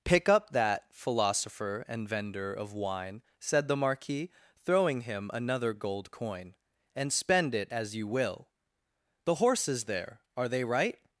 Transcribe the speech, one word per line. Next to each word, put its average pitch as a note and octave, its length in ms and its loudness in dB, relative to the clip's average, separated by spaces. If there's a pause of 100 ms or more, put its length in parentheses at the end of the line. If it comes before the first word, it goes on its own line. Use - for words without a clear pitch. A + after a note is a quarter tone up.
"Pick F3+ 260 4
up G#3 220 4
that, A2 420 0
philosopher G#2+ 920 0
and A2+ 200 -6
vendor G2+ 460 -4
of G2+ 200 -8
wine," G2 500 -6 (160)
said D3 280 0
the C#3+ 80 2
Marquis, C#3 560 -2 (260)
throwing E3+ 440 2
him G#2 320 -6
another A#2+ 400 -2
gold G2+ 380 -4
coin, F#2 440 -8 (400)
"and C#3 160 -2
spend E3+ 440 2
it G2+ 160 -2
as A2 240 -4
you A2 120 -4
will. A2+ 420 -2 (760)
The E3+ 100 4
horses D#3 500 2
there; G2+ 360 -4 (160)
are B2+ 100 0
they B2+ 160 0
right?" B2+ 380 0 (180)